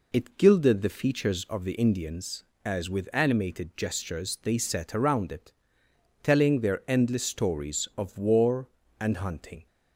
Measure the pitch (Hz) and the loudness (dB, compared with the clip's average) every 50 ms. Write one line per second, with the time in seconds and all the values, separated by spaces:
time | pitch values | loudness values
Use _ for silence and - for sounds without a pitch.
0 | _ _ - 123 - - _ - 180 196 208 180 143 131 110 98 101 127 - - | _ _ -4 -4 -4 -4 _ 6 8 8 8 8 6 4 4 4 0 -4 -4 -2
1 | - 143 131 - - 107 95 87 - - 110 101 90 95 - - 120 113 101 92 | -4 -4 -2 0 -2 -2 -2 -2 -6 -6 -8 -6 -4 -6 0 2 4 4 4 2
2 | 80 76 82 87 - - - - _ _ _ _ _ 107 98 90 85 90 95 98 | -4 -6 -8 -8 -10 -10 -12 -14 _ _ _ _ _ -4 -4 -4 -4 -2 -4 -4
3 | 90 - - 127 156 143 123 110 98 92 87 - 90 82 _ - 104 90 - - | -4 -4 -2 0 2 2 2 2 0 -2 -6 -8 -10 -10 _ -6 -6 -6 -6 -8
4 | - - 87 80 90 - - _ _ 107 117 117 - - - - 82 - - 107 | -8 -6 -8 -6 -6 -8 -8 _ _ -4 -2 -2 -2 -4 -4 -6 -6 -6 -4 -2
5 | 127 147 143 120 95 78 78 78 _ - _ _ _ _ _ _ _ _ _ _ | 0 0 0 0 -2 -6 -8 -12 _ -20 _ _ _ _ _ _ _ _ _ _
6 | _ _ _ _ - - 143 143 147 143 147 127 110 101 95 - _ - 131 127 | _ _ _ _ 0 2 4 4 6 4 4 2 2 0 -2 -2 _ 0 2 2
7 | 123 117 123 123 - - - - 117 92 82 76 73 73 73 - - - _ - | 2 2 0 -4 -4 -6 -4 -2 -2 -2 -2 -2 -6 -6 -4 -6 -6 -6 _ -8
8 | 104 95 - 101 101 107 113 113 117 120 127 127 131 _ _ _ _ _ _ _ | -8 -8 -6 -4 0 4 4 4 4 2 0 -4 -8 _ _ _ _ _ _ _
9 | 107 110 104 87 101 95 82 76 - - - 78 - _ _ _ _ _ _ | -2 -2 -2 -2 -4 -6 -8 -8 -12 -16 -18 -18 -20 _ _ _ _ _ _